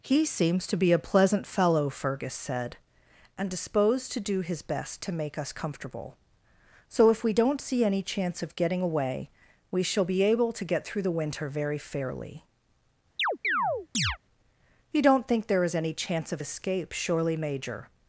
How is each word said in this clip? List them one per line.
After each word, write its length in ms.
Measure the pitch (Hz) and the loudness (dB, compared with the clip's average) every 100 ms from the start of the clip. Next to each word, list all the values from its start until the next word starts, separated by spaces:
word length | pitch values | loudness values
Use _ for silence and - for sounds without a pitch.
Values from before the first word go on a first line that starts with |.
"He 220 | - 277 | 2 2
seems 400 | 311 - 165 180 - | 2 2 2 2 0
to 100 | 175 | 2
be 140 | 180 | 4
a 80 | 170 | 4
pleasant 460 | - 196 190 202 | 4 4 6 4
fellow," 460 | - - 180 160 147 | -2 2 4 4 2
Fergus 420 | - 139 139 127 | -2 -4 -4 -6
said, 440 | - - 127 120 - _ _ _ - - - | -8 -6 -4 -4 -10 _ _ _ -20 -20 -8
"and 140 | 196 | -6
disposed 600 | 180 - 208 208 254 - | -6 0 2 4 2 -2
to 80 | 247 | -6
do 220 | 202 190 | -2 -2
his 220 | 170 165 | -2 -6
best 360 | - 139 - - | -4 -4 -4 -8
to 80 | - | -6
make 260 | 170 151 156 | -4 -4 -6
us 140 | 139 | -8
comfortable; 680 | - 156 - 135 - - - _ _ _ _ _ - _ | -6 -6 -6 -10 -10 -12 -16 _ _ _ _ _ -20 _
so 220 | - 220 | 6 6
if 120 | 220 | 6
we 100 | 226 | 2
don't 280 | 208 240 285 | 2 2 0
see 240 | - 247 | -2 0
any 160 | 214 196 | 2 0
chance 400 | 190 - 180 175 | -2 -2 -4 -4
of 140 | 160 | -10
getting 260 | - 170 180 | -2 0 0
away, 480 | 180 156 131 135 139 _ _ _ _ | 0 0 0 -4 -8 _ _ _ _
we 140 | 185 | -2
shall 220 | 180 220 | 0 0
be 180 | 175 190 | 0 2
able 300 | 202 226 233 | 4 4 2
to 120 | 220 | -2
get 200 | 175 170 | -2 -2
through 180 | - 208 | -2 -4
the 80 | 185 | -2
winter 380 | 165 151 - 147 | -2 -2 -4 -6
very 280 | 147 147 147 | -2 -2 -4
fairly." 720 | - 143 131 135 107 156 _ _ _ _ _ _ _ - 855 719 - - 880 523 339 - - - _ _ _ _ _ _ _ | -6 -6 -4 -6 -10 -14 _ _ _ _ _ _ _ -6 -4 -2 0 0 0 -2 -4 -4 -4 -6 _ _ _ _ _ _ _
"You 100 | 302 | 4
don't 260 | 285 262 - | 6 4 2
think 200 | 233 - | -2 2
there 160 | 190 | 2
is 100 | 175 | 2
any 180 | 165 160 | 0 -2
chance 400 | 156 - 165 156 | -4 -4 -4 -4
of 120 | 147 | -8
escape, 500 | 147 - 196 185 160 | -8 -8 -4 -4 -4
surely, 460 | - - 165 165 160 | -6 -2 0 0 -2
major?" 540 | 151 139 131 110 - _ | -2 -4 -6 -10 -12 _